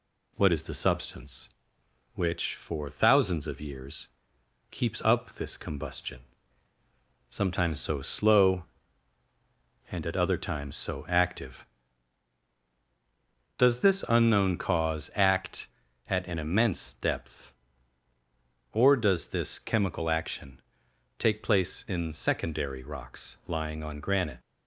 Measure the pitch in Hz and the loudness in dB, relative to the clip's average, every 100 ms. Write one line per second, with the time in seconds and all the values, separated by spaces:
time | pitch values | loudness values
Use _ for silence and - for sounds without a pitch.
0 | _ _ _ - 98 82 - 80 95 85 | _ _ _ 2 4 4 -2 0 2 2
1 | - - 62 - - _ _ _ _ _ | -2 -12 -12 -12 -14 _ _ _ _ _
2 | _ 101 85 85 - - - 80 73 - | _ 0 0 0 -6 -8 -6 -4 -4 2
3 | 110 139 113 82 76 69 73 65 67 - | 4 4 2 -2 -2 -6 -8 -8 -10 -12
4 | - _ _ _ _ _ _ - 120 - | -14 _ _ _ _ _ _ -4 -2 0
5 | 110 120 - - 76 - - 73 71 - | 2 2 0 -8 -6 -6 -6 -4 -6 -8
6 | - - - _ _ _ _ _ _ _ | -12 -14 -18 _ _ _ _ _ _ _
7 | _ _ _ - 98 85 85 76 - 73 | _ _ _ -2 0 2 0 0 -2 -4
8 | 67 - 107 104 95 92 - _ _ _ | -4 0 4 6 6 2 -6 _ _ _
9 | _ _ _ _ _ _ _ _ _ 90 | _ _ _ _ _ _ _ _ _ -6
10 | 80 92 87 87 - 76 73 - - 69 | -4 0 2 0 -2 -4 -6 -6 -6 -6
11 | 69 87 90 - 65 - - _ _ _ | 0 2 2 -2 -12 -14 -20 _ _ _
12 | _ _ _ _ _ _ _ _ _ _ | _ _ _ _ _ _ _ _ _ _
13 | _ _ _ _ _ - 123 120 196 190 | _ _ _ _ _ 4 4 6 2 2
14 | - 117 117 104 95 85 - 87 80 78 | 2 4 6 4 2 0 0 0 0 -2
15 | - - 95 95 - - - _ _ _ | -4 2 2 2 -4 -12 -12 _ _ _
16 | - 92 90 82 78 98 117 - - - | -4 -4 -2 -4 0 2 2 0 -8 -4
17 | 82 69 - - - _ _ _ _ _ | -2 -2 -8 -20 -20 _ _ _ _ _
18 | _ _ _ _ _ _ _ 110 131 131 | _ _ _ _ _ _ _ 4 4 6
19 | 104 90 - 90 78 - - 113 95 82 | 2 0 -2 -4 -2 -4 -2 0 0 0
20 | 82 80 - - 69 65 _ _ _ _ | 0 0 -2 -10 -12 -16 _ _ _ _
21 | _ _ 113 107 - 101 90 - - 90 | _ _ -2 0 2 2 2 -6 -4 -2
22 | 82 78 - 135 85 78 71 67 65 71 | -2 -2 -2 -2 -4 -2 -4 -6 -8 -10
23 | 60 - - - - 82 78 78 78 73 | -10 -12 -12 -12 -6 -4 -2 -4 -6 -6
24 | 85 98 80 65 _ _ | -2 0 0 -6 _ _